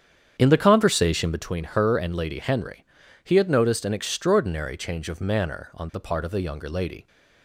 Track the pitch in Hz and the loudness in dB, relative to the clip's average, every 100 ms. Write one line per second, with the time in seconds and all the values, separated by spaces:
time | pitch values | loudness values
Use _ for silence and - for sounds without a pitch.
0 | _ _ _ - 131 156 202 220 - - | _ _ _ 2 6 6 6 6 4 2
1 | 85 82 85 80 - 87 80 110 107 117 | 2 2 -2 -4 -6 -8 -2 0 2 0
2 | 85 85 80 73 - 131 85 - _ _ | -2 -4 -6 -6 -4 -4 -4 -14 _ _
3 | _ _ - 185 190 135 117 113 101 104 | _ _ 0 2 4 4 4 2 -2 -4
4 | - - 170 214 113 78 71 69 - 85 | -4 -4 2 2 2 -4 -6 -8 -6 -6
5 | 78 85 98 107 85 - - - 90 95 | -6 -6 -2 -2 -2 -6 -14 -12 -10 -10
6 | - 82 82 101 87 73 71 90 87 53 | -4 -4 -2 -4 -4 -8 -6 -4 -6 -8
7 | _ _ _ _ | _ _ _ _